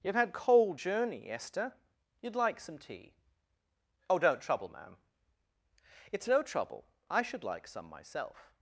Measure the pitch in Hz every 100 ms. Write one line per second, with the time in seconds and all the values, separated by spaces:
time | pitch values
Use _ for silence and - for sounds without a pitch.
0 | 180 214 226 - - 240 214 147 180 208
1 | 233 127 92 117 - - 247 - _ _
2 | _ _ 233 233 226 - - 151 - 92
3 | - _ _ _ _ _ _ _ _ _
4 | - 180 165 127 - 131 95 - 87 95
5 | _ _ _ _ _ _ _ _ _ -
6 | - 190 - 269 - 143 95 53 _ _
7 | _ 196 240 - - 82 - 104 82 76
8 | 76 151 123 - - _